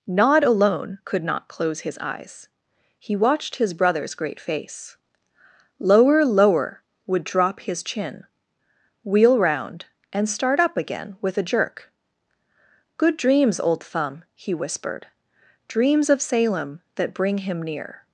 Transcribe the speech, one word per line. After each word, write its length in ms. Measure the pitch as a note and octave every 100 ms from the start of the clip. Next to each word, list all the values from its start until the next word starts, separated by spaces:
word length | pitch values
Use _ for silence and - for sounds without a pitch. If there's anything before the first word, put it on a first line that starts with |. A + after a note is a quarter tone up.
| -
Nod 360 | F3+ B3 D#4
alone 540 | D4 G#3 G3+ D#3+ - F#3+
could 180 | - F#3
not 240 | D#3+ D3+ _
close 340 | - D#3+ D#3
his 160 | D#3 D3
eyes. 500 | C#3+ - - - - _ _ _ _ _
He 180 | -
watched 420 | G3+ A3+ D4+ - -
his 160 | G#3+
brother's 400 | E3+ F3+ D#3+ D3+
great 240 | - D3+ -
face; 580 | - D#3 - - - - _ _ _ _ _ _ _ _
lower, 480 | F#3+ G#3 C4 D4+
lower 560 | D4 G3 G3+ E3 - - _ _
would 180 | - F#3
drop 380 | D#3+ F#3 F3+ G3
his 220 | - F3
chin, 420 | - A3 D#3+ - - _ _ _ _ _ _ _
wheel 340 | G#3 G#3 A#3 B3+
round, 480 | F3 C#3+ A2 E3+ - _ _
and 160 | G3+ G#3+
start 300 | - C4 C#4+
up 200 | E4+ -
again 400 | - E2 D#2 F#3+
with 160 | F#3+ G3
a 60 |
jerk. 500 | F3+ A#3 - - - _ _ _ _ _ _ _ _ _ _ -
"Good 220 | D#4+ E4
dreams, 420 | B3 C#4 C4 F3
old 240 | E3 D#3+
Thumb," 400 | - E3+ C#3+ D3 _
he 200 | _ -
whispered; 540 | E3 D#3+ - - - - _ _ _ _ _ -
"dreams 400 | A3 C4 D4+ D4
of 140 | C4+
Salem 580 | - A#3 A#3 F#3 C#3+ D3 _ -
that 160 | D#3+
bring 240 | - F#3+ G3+
him 260 | F#3+ E3+
near!" 440 | D#3+ D3+ - - _